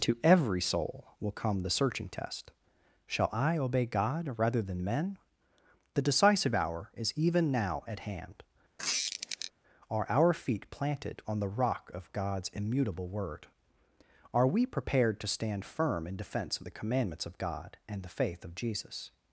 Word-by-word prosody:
To 115 - +3
every 150 - +7
soul 90 - -1
will 105 - -2
come 105 -1 -1
the 95 +1 -3
searching 120 +7 +2
test, - - -7 0.6
Shall - - +1
I 150 +10 +2
obey 130 -2 +2
God 120 +5 -1
rather 115 +1 +3
than 90 -2 -5
men? 160 - -1 0.7
The 140 - +2
decisive 195 +9 +6
hour 85 +6 -1
is 115 -1 0
even 170 0 +3
now 105 -9 0
at 105 -3 -6
hand. 100 -5 -9 1.5
Are 110 -2 0
our 165 +7 +6
feet 125 - -3
planted 145 -1 -4
on 105 0 -2
the 100 -1 -1
rock 120 +4 0
of 90 -2 -10
God's 100 -2 -3
immutable 105 -4 -1
word? 100 0 -6 0.9
Are 125 +2 +6
we 235 - +4
prepared 115 - +1
to 105 - -4
stand 105 -1 -1
firm 150 - -1
in 95 +3 -6
defense - - -3
of - - -14
the - - -9
commandments 110 - -2
of - - -12
God - - -6
and 100 -3 -6
the 90 - -11
faith 85 +1 -2
of 85 0 -12
Jesus? 115 -2 -5
110 Hz, 160 wpm, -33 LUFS, 95-140 Hz, 1.5 s, every